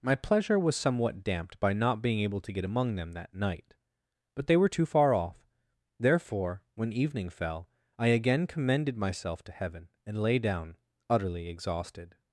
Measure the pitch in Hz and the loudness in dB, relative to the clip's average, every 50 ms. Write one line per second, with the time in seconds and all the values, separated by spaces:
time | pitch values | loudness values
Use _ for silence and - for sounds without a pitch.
0 | - 127 135 - - - 214 214 196 - 214 196 175 156 139 - - 143 123 120 | 2 0 0 0 2 2 2 2 4 2 2 2 4 2 0 2 0 0 0 2
1 | 117 113 - 101 - 104 92 85 85 - - - - 98 98 104 113 123 120 110 | 0 -2 -2 -4 -4 -2 -2 -2 -4 -8 -4 0 0 0 2 2 2 0 0 0
2 | 117 120 113 107 104 101 101 98 - - 95 98 92 95 107 127 127 123 107 92 | 0 -2 0 0 0 0 -2 -4 -6 -4 -4 -4 -4 -2 0 0 0 0 -2 -4
3 | 82 85 87 87 90 - - 95 101 98 90 - _ _ - _ _ _ _ _ | -6 -6 -8 -10 -12 -10 -4 -2 -2 -2 -2 -4 _ _ -20 _ _ _ _ _
4 | _ _ _ _ _ _ _ 139 139 - 165 175 196 196 - - 165 - - 151 | _ _ _ _ _ _ _ -8 0 2 4 4 4 2 2 0 -2 2 4 4
5 | 147 139 123 95 85 85 - - _ _ _ _ _ _ _ _ _ _ _ _ | 6 6 4 2 0 -2 -8 -14 _ _ _ _ _ _ _ _ _ _ _ _
6 | 113 127 160 175 - - 113 101 92 90 92 98 _ _ _ - 113 113 107 123 | 4 4 4 4 0 -2 -4 -2 -2 -2 -4 -6 _ _ _ -4 -4 -2 0 0
7 | 139 156 143 120 92 85 - - 85 80 80 82 87 _ _ _ _ _ _ - | -2 0 -2 -6 -6 -6 -6 -4 -4 -4 -4 -8 -10 _ _ _ _ _ _ 0
8 | 120 120 117 117 113 127 127 139 131 - - 165 139 127 131 147 151 139 123 110 | 4 4 4 4 4 2 2 2 0 -2 -2 -2 2 2 2 2 2 -2 -2 -2
9 | 101 95 92 - - 92 82 - - - 87 - 95 87 82 85 87 - _ _ | -2 -2 -2 -2 -4 -6 -6 -6 -10 -18 -8 -8 -8 -6 -6 -10 -18 -18 _ _
10 | _ 107 107 107 107 110 123 127 110 104 95 85 82 82 85 _ _ _ _ _ | _ -8 -4 0 2 2 2 2 2 0 -2 -2 -6 -8 -14 _ _ _ _ _
11 | _ - 120 113 98 92 87 87 85 85 85 85 - - 85 85 85 - - 87 | _ 0 0 2 2 -2 -4 -6 -8 -10 -10 -8 -6 -4 -4 -4 -4 -8 -12 -16
12 | 85 87 _ _ _ _ | -16 -18 _ _ _ _